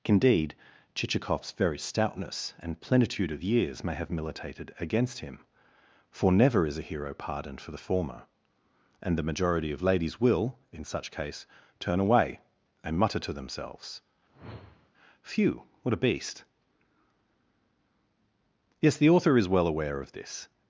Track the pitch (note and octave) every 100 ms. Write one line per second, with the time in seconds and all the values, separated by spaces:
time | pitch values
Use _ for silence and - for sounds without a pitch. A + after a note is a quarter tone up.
0 | - G2+ B2+ G2 D#2 - - - _ -
1 | G#2+ G2 - D#2+ - - F#2 D2 - -
2 | A2 - E2+ - - - E2 D#2+ - B2+
3 | A#2 - E2+ D2 F2+ A#2 D#2+ C2 E2+ D#2+
4 | E2 E2 D#2 - D2+ - D#2 - E2 A2
5 | B2+ - C#2+ - _ _ _ _ _ _
6 | _ - G2 F#2 C3 A#2 D#2 D2+ - D2+
7 | C#2+ C#2 - C#2+ D2 C2+ - D2+ - F#2
8 | D#2+ B1 - _ _ _ _ _ _ _
9 | F#2+ D#2+ D2+ D#2 F2 E2+ D#2 C#2+ F2+ F#2+
10 | D#2+ - A#2+ F2 A#2+ - _ D#2+ D#2 D#2+
11 | - - D2 - - - _ _ - F#2
12 | G2 A#2 D2 B1 _ _ _ _ E2 E2
13 | G#2+ F2 - C#2+ C2+ - B1+ - - -
14 | _ _ _ _ - - - _ _ _
15 | _ _ - - G3 A#1 - _ - G#2
16 | B2 D2+ - - _ _ _ _ _ _
17 | _ _ _ _ _ _ _ _ _ _
18 | _ _ _ _ _ _ _ _ D3+ -
19 | D3+ F3 F3 B2+ F2+ F#2 E2+ D#2 D2+ C#2+
20 | C2 G1+ - - - _